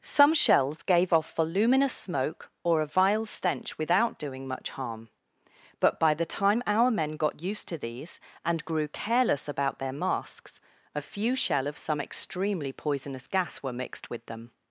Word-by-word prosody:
Some 290 +2 +6
shells 150 - +5
gave 175 0 +3
off 160 0 +2
voluminous 225 +12 +3
smoke 145 -5 -3
or 165 -2 +3
a 155 - -2
vile 195 +7 +3
stench 185 -5 -1
without 175 +9 +2
doing 135 -2 -7
much 130 0 -5
harm, 115 -4 -7 0.7
but - - +3
by 160 -1 +5
the 165 +2 -2
time 200 +7 +1
our 225 +4 +4
men 155 -10 -1
got 150 0 -1
used 195 +4 -2
to 165 - -2
these 125 +5 -7 0.2
and 165 -1 -1
grew 155 -1 -1
careless 225 - +1
about 140 -1 -2
their 135 -1 -3
masks 140 - -3 0.3
a 150 - -3
few 220 - -2
shell 140 - +1
of 145 - -5
some 150 -2 -1
extremely 180 -5 -3
poisonous 135 -2 -4
gas 185 -5 -1
were 135 - -3
mixed 125 +1 -6
with 120 0 -8
them. 115 +1 -10
160 Hz, 170 wpm, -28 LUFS, 140-195 Hz, 0.7 s, Some